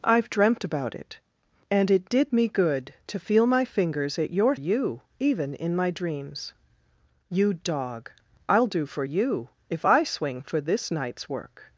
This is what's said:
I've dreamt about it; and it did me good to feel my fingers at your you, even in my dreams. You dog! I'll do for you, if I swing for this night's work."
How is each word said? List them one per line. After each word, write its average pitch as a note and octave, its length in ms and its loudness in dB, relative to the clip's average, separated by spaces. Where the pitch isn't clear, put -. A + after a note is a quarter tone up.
I've A#3 280 2
dreamt G#3+ 320 2
about C#3+ 320 -4
it; - 240 -16
and G3 220 4
it F#3+ 180 2
did C4+ 240 2
me A#3 140 4
good D3+ 460 0
to - 140 -8
feel G#3+ 260 4
my B3+ 200 2
fingers D3+ 520 -2
at D#3+ 140 -2
your A3 240 2
you, E3+ 460 -2
even F3+ 340 -2
in E3+ 220 -2
my F3+ 140 0
dreams. D3 640 -8
You G3 240 2
dog! C3 560 -6
I'll A3 200 4
do D#3+ 180 -2
for C#3 180 -4
you, D#3 460 -2
if E3 140 -6
I B3+ 200 6
swing C3+ 380 -4
for D#3 180 -2
this E3+ 320 -2
night's C#3 360 -6
work." - 500 -10